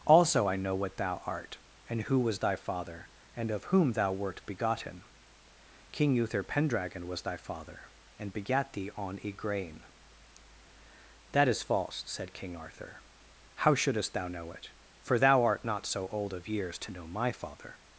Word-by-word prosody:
Also 155 Hz, -8 st, +8 dB
I 95 Hz, -, +2 dB
know 95 Hz, 0 st, -1 dB
what 95 Hz, 0 st, -3 dB
thou 90 Hz, -3 st, -2 dB
art, -, -, -6 dB, 0.3 s
and 115 Hz, -2 st, -2 dB
who 135 Hz, +2 st, +3 dB
was 115 Hz, -5 st, +1 dB
thy -, -, +2 dB
father, 85 Hz, 0 st, -7 dB, 0.3 s
and 115 Hz, -2 st, -3 dB
of 105 Hz, -, -4 dB
whom 175 Hz, -9 st, +5 dB
thou 105 Hz, -3 st, +2 dB
wert 95 Hz, -1 st, -4 dB
begotten; -, -, -3 dB, 0.9 s
King 145 Hz, -4 st, +3 dB
Uther 110 Hz, -4 st, +1 dB
Pendragon 95 Hz, -, -1 dB
was 90 Hz, -1 st, -5 dB
thy -, -, -3 dB
father, -, -, -11 dB, 0.3 s
and 100 Hz, -2 st, -7 dB
begat 130 Hz, +7 st, 0 dB
thee 100 Hz, 0 st, -6 dB
on 100 Hz, -1 st, -6 dB
Igraine. 100 Hz, -5 st, -5 dB, 1.5 s
That 145 Hz, -2 st, +7 dB
is 115 Hz, -, +1 dB
false, -, -, -1 dB
said -, -, -6 dB
King 90 Hz, -3 st, -9 dB
Arthur, 80 Hz, -1 st, -13 dB, 0.5 s
how -, -, +6 dB
shouldest -, -, +1 dB
thou 90 Hz, -1 st, -3 dB
know 85 Hz, -1 st, -8 dB
it, -, -, -13 dB, 0.3 s
for 120 Hz, -2 st, +2 dB
thou 135 Hz, -2 st, +8 dB
art 120 Hz, -, +2 dB
not 105 Hz, -2 st, -2 dB
so 95 Hz, -1 st, -1 dB
old 105 Hz, -1 st, -4 dB
of 90 Hz, -2 st, -8 dB
years 100 Hz, -5 st, -3 dB
to 110 Hz, -, -8 dB
know 90 Hz, -3 st, -11 dB
my 115 Hz, +9 st, -1 dB
father? -, -, -12 dB
100 Hz, 170 wpm, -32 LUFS, 95-120 Hz, 1.5 s, Also